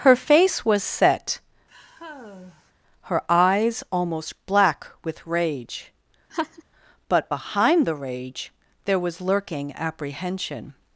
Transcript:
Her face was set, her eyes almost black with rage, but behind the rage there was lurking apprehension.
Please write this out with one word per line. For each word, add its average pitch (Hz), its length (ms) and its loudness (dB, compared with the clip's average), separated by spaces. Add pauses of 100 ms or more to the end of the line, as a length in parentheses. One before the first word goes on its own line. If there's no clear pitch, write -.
Her 254 140 8
face 320 500 2
was 208 180 2
set, - 580 0 (1700)
her 175 160 0
eyes 190 640 2
almost 170 440 -4 (100)
black 196 400 2 (180)
with - 220 -6
rage, 165 680 -4 (1160)
but 170 240 2
behind 208 560 2
the 160 80 -2
rage 127 580 -8 (340)
there 196 120 2
was 175 240 -4
lurking 180 540 -2
apprehension. 156 960 -8 (220)